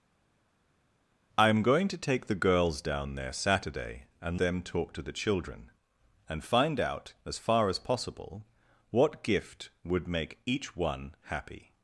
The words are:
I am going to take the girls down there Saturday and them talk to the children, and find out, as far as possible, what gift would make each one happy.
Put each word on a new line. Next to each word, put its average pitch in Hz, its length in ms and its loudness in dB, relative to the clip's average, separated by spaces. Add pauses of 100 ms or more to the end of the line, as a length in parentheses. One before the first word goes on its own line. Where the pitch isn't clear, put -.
(1400)
I 110 120 8
am 110 140 4
going 156 240 4
to 185 100 -6
take 127 300 -2
the 110 80 0
girls 87 460 4
down 69 340 -4
there 65 160 -8
Saturday 67 720 -2 (160)
and 85 200 -4
them 90 240 2
talk - 300 -4
to 80 100 -8
the 73 100 -10
children, 73 580 -4 (580)
and 78 140 -6
find 131 380 2
out, 71 320 -4 (120)
as 76 140 -10
far 113 300 2
as 90 100 -2
possible, - 640 -6 (480)
what 139 320 4
gift - 460 -2 (160)
would 85 220 0
make 82 400 -4
each 127 280 -4
one 71 400 -4 (100)
happy. - 460 -10 (120)